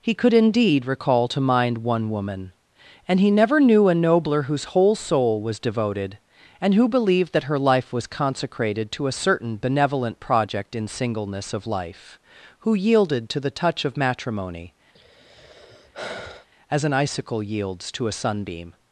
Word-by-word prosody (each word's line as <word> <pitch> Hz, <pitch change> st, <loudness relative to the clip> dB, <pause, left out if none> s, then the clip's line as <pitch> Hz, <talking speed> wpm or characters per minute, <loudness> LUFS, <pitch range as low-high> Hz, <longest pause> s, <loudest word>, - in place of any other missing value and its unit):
He 230 Hz, -2 st, 0 dB
could 245 Hz, +3 st, +3 dB
indeed 220 Hz, -, +5 dB
recall 130 Hz, -2 st, +1 dB
to 140 Hz, +3 st, -4 dB
mind 125 Hz, -3 st, +2 dB
one 115 Hz, -1 st, -2 dB
woman 100 Hz, -3 st, -7 dB, 0.6 s
and 185 Hz, +1 st, +3 dB
he 205 Hz, 0 st, +5 dB
never 225 Hz, +9 st, +5 dB
knew 220 Hz, -8 st, +7 dB
a 175 Hz, -, +5 dB
nobler 165 Hz, -3 st, +2 dB
whose 145 Hz, 0 st, -4 dB
whole 195 Hz, +3 st, +4 dB
soul 115 Hz, -, 0 dB
was 110 Hz, -1 st, -6 dB
devoted 100 Hz, -4 st, -4 dB, 0.4 s
and 195 Hz, +2 st, +2 dB
who 240 Hz, +5 st, +5 dB
believed 185 Hz, -8 st, +2 dB
that 155 Hz, -3 st, -1 dB
her 145 Hz, -, 0 dB
life 130 Hz, -3 st, +2 dB
was 120 Hz, -2 st, -4 dB
consecrated 110 Hz, -6 st, -4 dB
to 140 Hz, -2 st, -3 dB
a -, -, -3 dB
certain 120 Hz, -, -1 dB
benevolent 130 Hz, 0 st, -1 dB
project 105 Hz, +1 st, -2 dB
in 110 Hz, -2 st, -5 dB
singleness 105 Hz, -4 st, -6 dB
of 105 Hz, -4 st, -6 dB
life, 95 Hz, -6 st, -9 dB, 0.4 s
who 225 Hz, -, 0 dB
yielded 195 Hz, -, +2 dB
to 145 Hz, -, -3 dB
the 140 Hz, 0 st, -3 dB
touch 170 Hz, 0 st, -2 dB
of 140 Hz, -, -4 dB
matrimony, 100 Hz, -10 st, -4 dB, 2.0 s
as 150 Hz, +1 st, -1 dB
an 155 Hz, -, 0 dB
icicle 130 Hz, -4 st, -2 dB
yields 100 Hz, -3 st, -7 dB
to 125 Hz, -4 st, -4 dB
a -, -, -5 dB
sunbeam. 95 Hz, -5 st, -6 dB
130 Hz, 160 wpm, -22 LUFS, 110-170 Hz, 2.0 s, knew